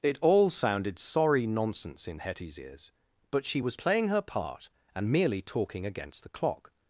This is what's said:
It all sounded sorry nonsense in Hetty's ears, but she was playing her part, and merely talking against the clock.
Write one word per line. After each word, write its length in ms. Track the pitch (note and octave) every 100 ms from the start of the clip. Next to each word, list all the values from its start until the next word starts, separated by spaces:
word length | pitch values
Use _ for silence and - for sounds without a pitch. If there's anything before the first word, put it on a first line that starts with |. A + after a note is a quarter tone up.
It 140 | D3 C#3
all 280 | D#3+ G3 G3
sounded 480 | - A#2 G2+ G2 E2+
sorry 480 | - D#3+ D#3 C#3
nonsense 600 | A2+ A2 A2+ - - C2+ -
in 120 | D#2+
Hetty's 380 | F#2+ - E2+ D2
ears, 360 | C2+ C#2 - _ _ _ _
but 140 | C#3
she 160 | C3+ C#3+
was 180 | B2
playing 340 | - E3+ G#3+ G#3+
her 140 | G#3
part, 480 | G3 - D#2 C2 - _ _
and 160 | F#2+ G#2
merely 320 | D3+ F3 G2
talking 440 | - A#2+ G2 F#2+ G2+
against 360 | F#2+ C#2+ -
the 60 | -
clock. 420 | - D3+ - - _